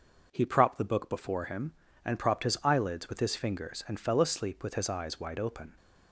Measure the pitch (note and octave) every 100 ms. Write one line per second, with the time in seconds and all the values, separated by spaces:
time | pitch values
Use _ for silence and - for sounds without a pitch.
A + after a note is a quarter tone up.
0 | _ - _ - A#2+ - B2 - G#2+ A2
1 | - G2 - F#2 E2+ G2 D3+ - _ -
2 | - A2+ A#2 G#2+ B2 - C#3+ C#3+ G2 E2+
3 | - - A2+ - A2+ F#2 E2 - - G#2
4 | - A#2+ D#3+ - G2+ - A2 - G2+ F#2
5 | E2 - E2 E2 A2+ - D#2+ - _ _
6 | _